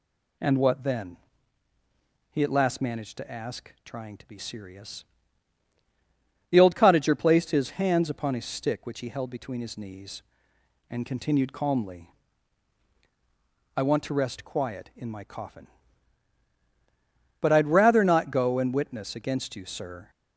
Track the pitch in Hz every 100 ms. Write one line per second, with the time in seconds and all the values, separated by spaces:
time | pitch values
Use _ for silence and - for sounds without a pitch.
0 | _ _ _ _ 156 135 131 135 135 123
1 | 92 85 _ _ _ _ _ _ _ _
2 | _ _ _ - 143 139 131 - 127 117
3 | 107 - - 120 113 - - _ - 120
4 | 110 101 - 101 - 117 95 92 107 -
5 | _ _ _ _ _ _ _ _ _ _
6 | _ _ _ _ _ 180 185 - 220 160
7 | 147 143 165 165 - 147 127 - 196 170
8 | 156 143 143 123 - - 135 110 - 113
9 | 120 135 131 123 - 123 113 - 98 95
10 | 98 - _ _ _ _ _ _ _ 120
11 | 120 127 - 143 131 - 143 131 98 87
12 | 85 _ _ _ _ _ _ _ _ _
13 | _ _ _ _ _ _ _ - 135 147
14 | - 143 127 - - 151 131 92 - -
15 | 120 107 98 - 101 - - _ _ _
16 | _ _ _ _ _ _ _ _ _ _
17 | _ _ _ _ 156 156 147 170 226 226
18 | 196 165 160 135 127 127 127 135 147 117
19 | 98 117 135 131 - - 92 - 92 87
20 | - _ _